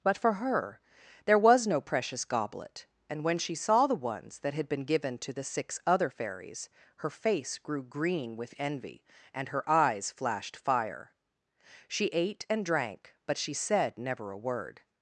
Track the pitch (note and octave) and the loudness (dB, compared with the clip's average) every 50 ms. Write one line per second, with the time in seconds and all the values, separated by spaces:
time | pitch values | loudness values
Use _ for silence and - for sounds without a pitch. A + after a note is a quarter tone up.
0 | _ F#3+ G3 - - A#3 G#3 F#3+ A#3 C4 B3 D#3+ G2 G2+ G#2 _ _ _ _ - | _ 0 0 4 2 2 2 2 -2 0 0 0 -2 -2 -10 _ _ _ _ -20
1 | - - - - _ - G#3+ G#3+ G3+ A3+ A#3+ C4 A3+ G#3+ E3+ C#3 - - D#3 C3 | -20 -20 -20 -8 _ 6 6 8 10 10 8 8 6 2 0 0 0 0 0 0
2 | B2 - C3+ A#2+ - _ B2+ A#2 G#2+ - - G2 - - _ - - _ _ _ | 0 -2 -6 -8 -4 _ 0 0 0 -2 -6 -10 -10 -10 _ -16 -18 _ _ _
3 | _ _ D3+ D3+ D3+ E3 E3+ E3+ - - E3 D#3 - - A3 A3 F#3+ F3+ B3 C#3+ | _ _ -8 -2 0 0 0 0 -2 -4 -6 -6 2 4 6 6 6 4 2 -2
4 | B2 A#2+ A2 F#2 - - - - - C#3+ C#3+ D#3 D3+ - D3+ C#3 C3+ C3 D#3 D#3 | -2 -4 -4 -4 -8 -14 -16 -6 -6 -4 -2 -2 -2 -2 -2 -4 0 0 0 0
5 | C#3+ C3+ B2 A#2+ - - B2+ C#3 C#3 - - D3+ - - - - _ E3+ F3+ F#3 | 0 -2 -6 -6 -8 -8 -8 -8 -8 -6 -6 -6 -6 -6 -10 -4 _ 2 4 4
6 | F#3 C3 - - A#2 G#2 F#2+ F#2 F2+ - - - - - _ _ - _ _ - | 2 -2 -2 -6 -8 -8 -8 -10 -12 -14 -14 -14 -14 -16 _ _ -20 _ _ -8
7 | - D3+ - - - A3+ G#3+ D3+ A#2+ - - - _ - D3+ C#3 C3 B2 A#2 C#3+ | -8 -8 -8 -2 0 0 0 0 -2 -6 -12 -10 _ -6 -4 -4 -6 -8 -6 -4
8 | D#3 F3 F#3 E3 B2+ A#2 A2+ A2 A#2+ - - - C#3+ C#3+ D3 C3+ G#2+ F2+ A#1 - | -2 0 0 -2 -4 -6 -6 -8 -8 -10 -8 -6 -4 -4 -4 -4 -8 -12 -14 -16
9 | _ _ - - - - - C3 C#3 C3+ D3 C#3 - - D#3 E3 D#3 C3+ A2+ G2+ | _ _ -20 -20 -20 -12 -8 -8 -6 -4 -4 -4 0 4 4 6 6 4 2 -2
10 | G#2 - - - C3 A#2+ A2 G2+ - - - - _ - C3 B2 A2+ G#2 D2+ B1+ | -6 -10 -8 -4 -2 -2 -2 -2 -6 -10 -14 -6 _ 0 0 2 0 -2 -8 -12
11 | - - _ _ _ _ _ _ _ _ _ _ _ - - - - _ - - | -16 -20 _ _ _ _ _ _ _ _ _ _ _ -20 -20 -20 -14 _ -4 -2
12 | G#3+ - - E3 E3+ G3+ G3+ _ - - A3 A3 G3+ E3+ E3 D3 B2+ A2 F#2 - | -2 0 2 0 0 0 -4 _ -4 -4 -2 -2 0 0 0 0 0 -4 -8 -14
13 | - - _ _ _ - D3 - - - C#3+ - - - G#3 G3 D#3 A#2 - - | -20 -20 _ _ _ -4 -4 -2 -2 -6 -6 -6 -2 0 2 2 2 0 -2 -6
14 | A#2+ C3 B2+ - G#2+ G2+ G2 G2+ A2 B2+ B2 A2+ F2+ B1 G#1+ - _ _ _ _ | -4 -4 -4 -4 -6 -10 -10 -6 -4 -4 -4 -4 -6 -8 -14 -18 _ _ _ _